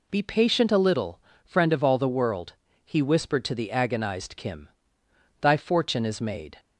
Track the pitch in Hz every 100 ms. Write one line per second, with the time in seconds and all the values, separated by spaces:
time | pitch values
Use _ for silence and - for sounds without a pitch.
0 | _ 202 - 220 233 - 233 208 190 156
1 | 90 - _ _ _ 185 165 156 139 131
2 | 135 127 120 95 85 _ _ _ _ 160
3 | 139 160 - 139 - 117 104 127 127 113
4 | 107 92 - - 107 80 73 _ _ _
5 | _ _ _ _ 147 151 - 175 156 123
6 | 113 107 110 90 76 - _